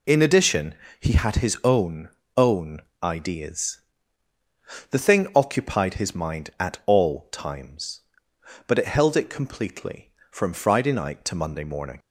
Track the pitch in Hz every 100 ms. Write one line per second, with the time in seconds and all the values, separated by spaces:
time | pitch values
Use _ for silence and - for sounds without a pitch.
0 | - 156 156 185 180 80 78 - - -
1 | - 107 113 110 117 - 123 127 87 78
2 | 82 _ _ - 123 98 80 76 _ _
3 | 87 82 92 82 76 82 - - _ _
4 | _ _ _ _ _ _ - - - 135
5 | - 202 190 139 139 - - 107 95 -
6 | 101 87 82 80 76 _ 92 - - 101
7 | 85 69 _ - 73 71 65 69 - -
8 | _ _ _ _ - - - 123 - -
9 | 151 151 - - 135 - 110 - - -
10 | _ _ _ - 95 87 104 107 131 127
11 | 73 71 - 90 78 76 76 73 69 -
12 | _